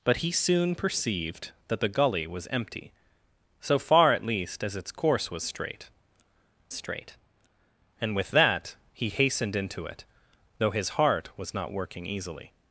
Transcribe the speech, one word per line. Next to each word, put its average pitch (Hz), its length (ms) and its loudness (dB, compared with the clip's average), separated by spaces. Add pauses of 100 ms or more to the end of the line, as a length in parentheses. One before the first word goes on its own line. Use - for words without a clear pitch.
But 123 140 4
he 170 140 -2
soon 175 440 2
perceived 87 760 -4 (160)
that 110 120 -2
the 107 100 0
gully 101 380 2
was 87 200 -8
empty, - 440 -6 (680)
so - 180 2
far 156 360 8
at - 120 -2
least 104 380 -2
as 101 120 -4
its 95 160 -8
course - 380 0
was 82 140 -6
straight - 460 -8 (840)
straight; - 420 -10 (840)
and 107 160 0
with 98 160 0
that 127 440 2 (160)
he 110 180 -4
hastened 120 460 0
into 98 300 -4
it, - 180 -12 (540)
though 107 140 4
his 98 180 -2
heart 123 480 2
was 92 160 -8
not 90 180 -4
working 92 340 -6
easily. 90 460 -8 (180)